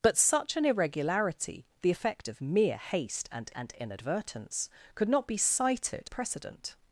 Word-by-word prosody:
But 225 - +6
such 305 +1 +6
an 310 - +3
irregularity, 175 - 0 0.2
the 180 - +4
effect 215 - -3
of 115 +3 -11
mere 200 +10 +3
haste 160 - -4
and 115 -2 -9
and 125 -1 -9
inadvertence, 120 - -5 0.3
could 215 -1 0
not 275 0 +3
be 225 - -4
cited 255 +4 +2
a - - -11
precedent. 250 - -6
205 Hz, 155 wpm, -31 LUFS, -, 0.3 s, But